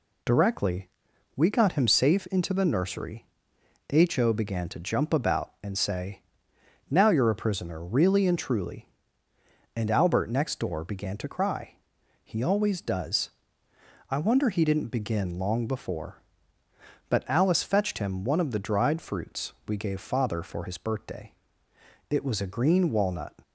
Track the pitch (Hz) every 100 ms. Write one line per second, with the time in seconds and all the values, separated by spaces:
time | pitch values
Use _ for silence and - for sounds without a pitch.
0 | _ _ - 123 202 233 98 90 - _
1 | _ _ _ - 180 226 202 - 123 -
2 | 135 190 - 190 175 185 190 104 92 -
3 | 78 110 _ _ _ _ _ _ - 147
4 | 170 - 117 107 107 92 87 90 87 113
5 | 151 156 101 80 - _ 101 98 - 92
6 | 92 101 _ _ _ _ _ _ _ 151
7 | 214 160 117 104 113 101 85 80 85 117
8 | 185 196 190 175 - 113 87 - - _
9 | _ _ _ _ _ _ _ - 107 110
10 | 175 123 82 120 156 - 104 80 82 98
11 | 95 90 143 - 196 113 - _ _ _
12 | _ _ _ 110 135 202 208 185 - 95
13 | 76 - - _ _ _ _ _ - -
14 | _ 139 170 262 269 175 151 151 120 120
15 | 104 107 92 87 95 117 117 131 - 80
16 | 78 - _ _ _ _ _ _ - -
17 | _ 123 - 143 196 170 - 196 208 -
18 | 101 92 101 165 156 110 101 104 123 165
19 | - 92 - - - _ - 104 101 95
20 | - 131 127 85 82 95 85 - 110 110
21 | - - 110 _ _ _ _ _ - _
22 | _ 147 135 110 95 110 135 180 175 110
23 | 95 87 - - _